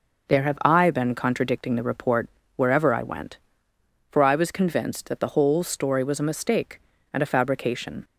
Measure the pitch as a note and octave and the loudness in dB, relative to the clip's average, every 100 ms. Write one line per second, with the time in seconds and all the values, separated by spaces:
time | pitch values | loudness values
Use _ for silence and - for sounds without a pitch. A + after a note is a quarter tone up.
0 | _ _ - C#3 C#3+ C#3+ C#3+ E3+ F3+ C#3 | _ _ 0 0 0 0 4 4 4 2
1 | B2 A#2+ B2+ B2 B2+ B2 C3 A#2+ A#2+ A#2 | -2 -2 -2 -2 -2 -2 -2 -2 -2 -4
2 | - A#2 - _ _ - B2+ C#3 D#3 A#2+ | 0 0 -2 _ _ -2 2 4 2 0
3 | - - - - _ _ _ _ _ _ | -4 -10 -12 -16 _ _ _ _ _ _
4 | _ D3+ C#3 D3 E3+ - F3+ - - - | _ 2 4 4 -2 0 0 0 -4 -8
5 | - - A#2+ - C#3+ D#3+ F3 - C#3 C3+ | -10 -6 -2 2 2 2 -2 -4 -2 -2
6 | C3 C#3+ D3+ - - A3 - - _ _ | -2 -2 -4 -4 -2 -2 -4 -14 _ _
7 | _ - D3 C3 B2 C3+ A#2+ B2 - D2+ | _ -4 0 0 0 -2 -2 -4 -8 -12
8 | - | -14